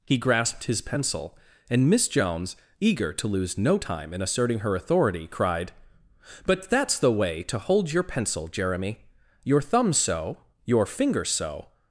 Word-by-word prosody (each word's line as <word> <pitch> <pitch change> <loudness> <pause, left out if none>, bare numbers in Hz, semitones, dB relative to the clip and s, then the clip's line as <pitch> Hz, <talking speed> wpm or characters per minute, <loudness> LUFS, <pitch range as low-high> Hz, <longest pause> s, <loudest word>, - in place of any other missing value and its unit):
He 135 - +3
grasped 115 -2 +1
his 115 -3 -1
pencil, 140 +1 -3 0.3
and 130 +4 +4
Miss 235 +3 +6
Jones, 90 - -1 0.2
eager 215 -1 +1
to - - -3
lose 95 -3 -2
no 110 - +3
time 80 - -7
in 90 - -6
asserting 120 +4 0
her 105 -3 -1
authority, 95 - +1
cried: - - -2 0.7
"But 190 0 0
that's 270 +3 +3
the - - +5
way 90 -7 -1
to 90 - -4
hold 190 -4 +1
your 175 +3 +2
pencil, 110 - -3
Jeremy, 95 +4 -4 0.3
your 140 +3 +3
thumb 220 - +2
so, - - +1 0.3
your 120 -1 +3
finger 260 -4 -1
so." - - -2
115 Hz, 160 wpm, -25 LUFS, -, 0.7 s, Miss